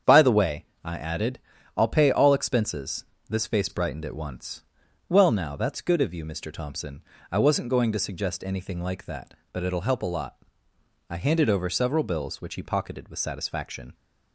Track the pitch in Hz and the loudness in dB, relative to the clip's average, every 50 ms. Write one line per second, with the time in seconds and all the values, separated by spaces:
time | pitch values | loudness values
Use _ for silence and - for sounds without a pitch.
0 | _ - 135 156 147 131 110 104 95 80 73 76 - _ _ _ - 85 85 - | _ 10 8 10 10 8 6 6 4 2 -2 -6 -10 _ _ _ -8 -6 -6 -4
1 | - 82 82 82 107 123 127 - _ _ _ _ _ _ _ - 110 113 - 156 | -4 -4 -2 0 -2 -2 -4 -8 _ _ _ _ _ _ _ 0 2 2 4 4
2 | 151 139 - - 139 143 143 139 - - - 117 107 - - 73 67 - - - | 4 4 4 4 4 4 4 2 0 0 0 0 0 0 -4 -6 -6 -8 -10 -12
3 | - _ _ _ _ _ 104 110 - - - 104 95 - - - 87 80 67 80 | -12 _ _ _ _ _ -4 -4 -2 0 0 0 0 0 -2 -2 -2 -2 -2 -4
4 | 78 69 - 78 78 71 65 58 - - - - _ _ _ _ _ _ _ _ | -8 -6 -6 -6 -6 -8 -8 -10 -12 -14 -16 -16 _ _ _ _ _ _ _ _
5 | _ _ 170 196 190 170 117 98 85 71 73 73 107 139 - - - - 175 160 | _ _ 4 4 6 6 4 2 0 -4 -4 -2 -4 -4 -4 -4 0 0 2 2
6 | 135 87 87 85 78 78 76 - - 78 - - 78 73 69 - - 73 69 69 | 2 -2 -2 -6 -6 -8 -8 -8 -10 -10 -8 -8 -8 -8 -8 -10 -10 -10 -12 -14
7 | _ _ - - - - 87 101 117 143 147 196 165 120 127 123 120 113 104 101 | _ _ -20 -20 -12 -4 0 2 4 4 2 2 -2 0 0 2 2 2 0 -2
8 | - - 95 85 104 90 - - - 95 95 95 90 - 90 87 87 90 95 - | -4 -4 -6 -4 -4 -4 -4 -6 -6 -4 -4 -4 -4 -6 -6 -4 -2 -4 -4 -6
9 | - - 78 - - _ - _ _ _ - 92 87 90 90 87 90 123 131 - | -6 -10 -10 -10 -10 _ -20 _ _ _ -6 -4 -2 -2 -2 -2 0 -2 -2 -2
10 | - 90 87 80 71 60 _ _ _ _ _ _ _ _ _ _ _ _ _ _ | -2 -4 -4 -4 -6 -8 _ _ _ _ _ _ _ _ _ _ _ _ _ _
11 | _ _ 87 90 87 135 165 165 151 113 101 92 87 90 - - 123 123 139 160 | _ _ -8 -2 0 0 2 4 4 2 2 2 0 -2 -2 -2 -2 0 0 -2
12 | 135 98 87 78 71 69 - - 92 82 - - - - - 98 - - 76 73 | -2 0 -2 -2 -2 -6 -8 -10 -10 -10 -8 -10 -6 -4 -4 -4 -4 -4 -10 -12
13 | - - 85 - - 78 69 71 - - - 78 76 - - - 64 62 - _ | -12 -12 -10 -8 -6 -6 -6 -8 -8 -8 -6 -8 -8 -8 -12 -14 -14 -16 -18 _
14 | _ _ _ _ _ _ | _ _ _ _ _ _